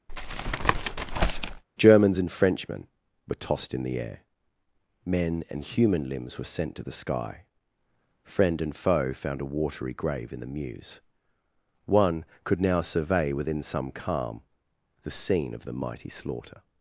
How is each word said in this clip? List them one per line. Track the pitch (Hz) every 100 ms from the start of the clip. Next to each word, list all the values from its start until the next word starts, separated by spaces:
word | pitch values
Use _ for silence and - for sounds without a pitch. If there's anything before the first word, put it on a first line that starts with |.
| - - - - - - - - - - - - - - - - _ -
Germans | 110 107 101 92
and | 87
Frenchmen | - 95 - - 50 - _ _ _ -
were |
tossed | - - 65 -
in | 64
the | 64 64
air, | 57 50 _ _ _ _ _ _ _ _
men | 90 90 82 82 -
and | 73
human | 71 - 113 85 67
limbs | 67 62 -
were |
sent | 73 - 78 -
to |
the | - -
sky, | - 64 55 - _ _ _ _ _ _ _ _
friend | - - 92 80
and | 78
foe | 73 98 82 65
found | 65 76 69
a | 69
watery | 73 76 - 65
grave | 62 80 69 58
in | 62
the | 62
Meuse. | 71 67 50 - - _ _ _ _ _ _ _ _
One | - 101 92 82 - _
could | - 87
now | 92 87
survey | 82 85 78 92 73
within | 69 73 76
some | 71 76 67
calm | - - 78 58 57 _ _ _ _ _ _
the | 76
scene | - - 92 65
of | 57
the | 60
mighty | 64 65 57 -
slaughter. | - - 60 - - _ _